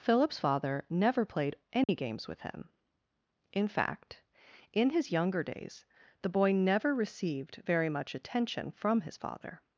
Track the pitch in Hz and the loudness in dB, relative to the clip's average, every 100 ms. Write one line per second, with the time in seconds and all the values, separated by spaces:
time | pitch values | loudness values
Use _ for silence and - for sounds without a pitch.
0 | - 233 302 - 147 139 135 139 - 175 | 4 4 4 2 0 2 0 -4 -2 2
1 | 214 262 214 - 143 - _ - 269 160 | 2 2 0 0 -2 -4 _ 0 0 0
2 | 123 110 - 80 - - - _ _ _ | -2 -6 -8 -10 -10 -10 -16 _ _ _
3 | _ _ _ _ _ 196 208 - - - | _ _ _ _ _ -2 0 0 -2 -4
4 | - - _ _ - - - 208 262 330 | -14 -20 _ _ -20 -20 -4 0 2 2
5 | - 165 180 185 - - - - _ _ | 0 0 2 0 -4 -8 -12 -16 _ _
6 | - _ 190 190 196 196 190 202 294 269 | -20 _ -2 2 4 4 4 2 2 0
7 | 214 - 170 135 135 - - 170 160 147 | -2 -2 -4 -4 -8 -10 0 2 2 -2
8 | 143 - - 240 233 - 143 - 208 226 | -6 -10 -6 -4 -2 -4 -8 -4 2 2
9 | 151 - - - - 165 _ | 0 -8 -10 -8 -12 -16 _